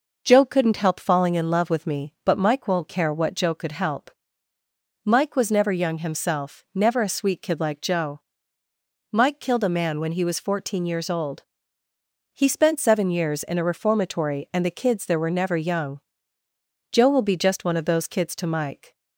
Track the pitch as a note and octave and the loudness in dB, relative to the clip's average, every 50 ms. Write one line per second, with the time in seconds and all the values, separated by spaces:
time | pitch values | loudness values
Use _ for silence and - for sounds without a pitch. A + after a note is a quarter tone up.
0 | _ _ _ _ _ - A#3+ C4 C#4 - - C#4 B3 A3+ G#3+ - G#3 F#3+ F3+ - | _ _ _ _ _ 6 8 8 8 6 2 2 2 2 0 2 0 0 0 0
1 | - - F3+ F3+ F3+ F3 F3 E3+ E3 E3 E3+ E3+ F3 - E3 D#3+ - D#3+ D3 C#3+ | 0 2 2 2 2 2 0 -2 -2 0 0 -2 0 0 -2 -2 -2 -4 -4 -4
2 | C#3 D3+ _ _ _ - E3 - F#3+ G#3 B3+ C4+ - - F#3 F3+ D#3 - - F#3 | -6 -10 _ _ _ 0 0 2 2 0 0 0 -2 -2 -2 -2 -4 -6 -4 -2
3 | E3+ D#3 D3+ D#3+ E3 - - - F#3+ E3 E3 _ - D#3 D3+ D#3 G3 D#3+ C#3+ - | -2 -2 -2 -2 -4 -4 -2 -2 -4 -4 -4 _ -8 -10 -6 -4 -4 -4 -4 -6
4 | _ - _ _ _ _ _ _ _ _ _ _ _ _ _ _ _ _ _ _ | _ -18 _ _ _ _ _ _ _ _ _ _ _ _ _ _ _ _ _ _
5 | _ G#3 A3 B3+ D4+ D4 - C4+ A#3 G3+ G#3+ G#3 G3+ G#3 F#3+ F3 F3 E3 E3 D#3 | _ 2 2 2 2 0 0 -2 0 2 2 2 2 0 0 0 -2 -2 -2 -4
6 | E3 D#3+ D#3 - - F3 D#3 D3 C#3 C#3 - - _ _ _ F#3 G#3 A3+ A#3+ B3+ | -6 -6 -6 -4 -2 -2 -2 -4 -6 -10 -14 -20 _ _ _ 0 0 2 2 0
7 | A3 F#3 - - - G3+ F#3 - - - E3+ D3+ D#3+ D3+ D3 _ - - F3+ E3+ | -2 -2 -4 -2 -2 -2 -2 -2 -4 -6 -4 -2 -2 -4 -4 _ -4 -4 -2 -2
8 | D#3+ D3 D3 - _ _ _ _ _ _ _ _ _ _ _ _ _ _ _ _ | -2 -6 -8 -12 _ _ _ _ _ _ _ _ _ _ _ _ _ _ _ _
9 | _ _ - G#3 B3 C#4+ C#4+ _ - - B3 A#3 G#3+ F3+ F3 F3 E3+ E3 D3+ D3+ | _ _ 2 2 2 2 0 _ -2 0 0 2 2 0 0 0 0 -2 -2 -2
10 | D#3+ D#3+ E3 F3+ F3 E3+ E3+ - - - G3 G3 _ - - F#3 F3 E3+ E3+ E3 | -4 -4 -2 0 -2 -2 -2 -4 -2 -2 -4 -2 _ -4 -4 -4 -2 -2 -2 -4
11 | E3 - F3 E3+ D#3+ C#3+ C#3 - _ _ _ _ _ _ _ _ _ _ _ _ | -2 -4 -4 -2 -2 -4 -6 -10 _ _ _ _ _ _ _ _ _ _ _ _
12 | _ _ _ _ _ _ _ - C#4 C4+ - _ D#4 D#4 D#4+ - - A3+ A3 G#3+ | _ _ _ _ _ _ _ 0 0 0 4 _ 2 2 2 2 2 2 2 4
13 | G3 F#3 F3 F3 E3 D3+ D3 C#3+ - - F3 F3 E3 F3 E3+ - - G#3+ A3 G#3+ | 2 0 0 0 0 -2 -2 -4 -4 -4 -4 -2 0 -2 -4 0 0 0 0 0
14 | F#3+ - - F3 D#3 D3 C#3+ C#3+ - _ - F3+ F3 F3+ - - - B3+ A#3 G3 | -2 -2 -4 -4 -2 -2 -2 -4 -6 _ -4 -2 -2 -2 -4 -2 -2 -2 -2 -2
15 | - - E3+ D#3+ D#3+ E3 F3 F3+ F#3 F#3 F3+ E3 D#3 F3 F3 E3+ D3+ C#3 C#3 D3 | -2 -2 -2 0 0 -2 0 -2 0 0 -2 -2 -2 -2 -2 -2 -4 -6 -8 -12
16 | _ _ _ _ _ _ _ _ _ _ _ _ _ _ _ _ _ _ - A#3 | _ _ _ _ _ _ _ _ _ _ _ _ _ _ _ _ _ _ 4 4
17 | A#3+ C4+ C#4+ C4+ G#3+ G3+ F#3+ E3 - F#3+ F#3+ - - F3 E3+ E3 D#3 F3 E3+ E3 | 4 6 4 2 2 2 -2 2 2 0 0 0 -4 -2 -2 0 0 0 0 0
18 | E3 - - G3 E3+ - - - F3 E3 D#3+ D#3+ D3+ C#3 - _ - - _ _ | -2 -4 -4 -4 -4 -4 -6 -6 -4 -4 -2 -4 -4 -6 -8 _ -20 -20 _ _
19 | _ _ _ | _ _ _